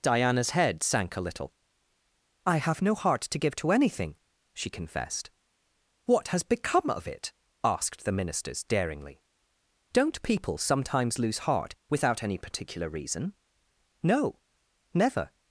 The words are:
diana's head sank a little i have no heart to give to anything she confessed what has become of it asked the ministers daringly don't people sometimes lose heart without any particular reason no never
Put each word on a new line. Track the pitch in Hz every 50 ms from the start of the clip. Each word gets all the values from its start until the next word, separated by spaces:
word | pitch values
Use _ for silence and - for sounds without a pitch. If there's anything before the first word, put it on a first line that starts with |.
diana's | - 139 120 117 123 123 123 127 120 -
head | - 175 170 123 90 78 -
sank | - - 113 95 87 -
a | 95
little | 90 87 - - 73 - _ _ _ _ _ _ _ _ _ _ _ _ _ _ _ _ _ _ _
i | 185 170
have | 151 - 165 160 -
no | 185 202 214
heart | - - 190 139 117
to | - - - 147
give | - 147 -
to | - - 156
anything | 190 247 285 208 - - 92 76 73 _ _ _ _ _ _ _ _
she | - - -
confessed | - - 82 78 - 69 60 - - - - - _ _ _ _ _ _ _ _ _ _ _ _ _ _ _
what | - 247 - - -
has | - 175 -
become | _ 240 240 - - - 359 - -
of | - - -
it | - - - - - _ _ _ _ _ _ -
asked | 113 95 - - - - - -
the | 107
ministers | 98 95 92 85 73 - - 71 64 - -
daringly | _ 113 101 90 82 76 73 71 71 67 _ _ _ _ _ _ _ _ _ _ _ _ _ _ _ -
don't | 240 277 320 - -
people | - - 226 185 - - 78
sometimes | - - - 139 139 135 - - 131 123 117 - -
lose | 117 110 110 -
heart | - - 139 95 - - - _ _ _
without | 147 143 - 127 117 - 113
any | 104 95
particular | - - - - - - - - 85 85 78
reason | 78 78 73 - - 90 131 196 - _ _ _ _ _ _ _ _ _ _ _ _ _
no | - 165 220 294 277 - - _ _ _ _ _ _ _ _ _ _ _ -
never | 170 208 262 - - 73 - _ _ _ _